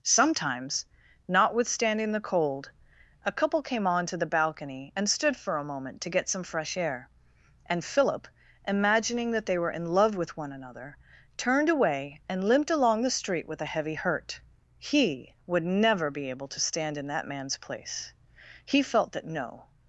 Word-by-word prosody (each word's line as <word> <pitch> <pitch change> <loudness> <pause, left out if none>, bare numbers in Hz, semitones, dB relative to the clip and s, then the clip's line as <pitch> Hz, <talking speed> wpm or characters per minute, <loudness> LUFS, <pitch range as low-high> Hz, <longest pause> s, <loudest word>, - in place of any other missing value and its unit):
Sometimes, 140 - +3 0.4
notwithstanding 220 +3 +3
the 215 -1 -2
cold, 145 -6 -1 0.5
a - - 0
couple 320 0 +1
came 250 -8 -3
on 175 -1 +2
to 180 - -4
the 170 - 0
balcony 155 -4 -2
and 200 +1 0
stood 295 +4 +3
for - - -3
a 145 0 -6
moment 135 -2 -9
to 180 - -5
get 185 +1 0
some 190 -2 0
fresh 165 0 -5
air; 150 -8 -3 0.6
and 175 -2 -2
Philip, 280 0 +1 0.4
imagining 220 +4 +2
that 220 -1 -1
they 185 -2 +1
were 170 -2 -1
in 170 +1 -6
love 200 +4 +4
with 170 -2 -5
one 145 -3 -8
another, 130 +1 -14 0.4
turned 275 +5 +2
away 145 - +1
and 185 +1 -2
limped 275 +8 +4
along 240 -8 +4
the 260 - +2
street 185 -9 -1
with 155 0 -9
a 155 +1 -5
heavy 155 0 -3
hurt. - - -3 0.4
He 215 - +1
would 175 -1 0
never 195 -4 +3
be 140 -2 -7
able 135 +2 -8
to - - -5
stand 155 -3 0
in 145 -1 -7
that 145 - -4
man's 135 -1 -4
place. - - -8 0.5
He 280 0 +4
felt 265 - +1
that - - -7
no - - -8
175 Hz, 175 wpm, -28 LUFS, 145-220 Hz, 0.6 s, love